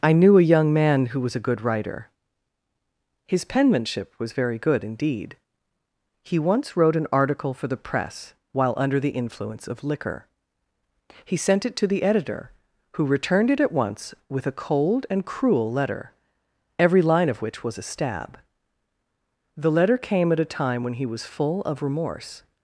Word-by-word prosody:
I 155 +1 +6
knew 190 +4 +9
a 170 -2 +6
young 155 -2 +6
man 150 -4 +4
who 135 +3 -4
was 125 -1 -3
a 125 - -5
good 120 -3 -1
writer. 110 -2 -4 1.2
His 185 -1 -1
penmanship 220 - +1
was 115 -1 -7
very 120 -3 -2
good, 155 +3 0
indeed. 110 +3 -5 0.9
He 175 -2 -1
once 200 - 0
wrote 165 -2 +4
an 160 -1 0
article 140 0 +1
for 140 +2 -7
the 130 -1 -4
press - - -6 0.2
while 130 -2 +1
under 135 +1 +1
the 145 0 -2
influence 110 -3 -7
of 120 0 -9
liquor. 145 0 -5 1.0
He 180 - -3
sent 195 +7 +2
it 245 - -10
to 205 - +1
the 195 -2 -1
editor, 210 +3 -1 0.4
who 160 - -1
returned 180 - +2
it 280 - +1
at 285 - +3
once 110 -8 -3
with 135 0 -5
a 135 - -5
cold 165 - 0
and 195 0 -2
cruel 195 - 0
letter, 140 +1 -4 0.7
every 175 +2 +6
line 165 +1 +4
of 110 -4 -5
which 110 - -7
was 115 -1 -6
a - - -10
stab. - - -6 1.2
The 160 +1 0
letter 185 +10 +4
came 180 -8 +1
at 165 - +2
a 160 -1 -2
time 125 -4 -2
when 120 0 -4
he 135 +2 -5
was 115 -2 -7
full 155 +5 -3
of 150 -1 -5
remorse. 145 +2 -5
150 Hz, 175 wpm, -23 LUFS, 125-175 Hz, 1.2 s, knew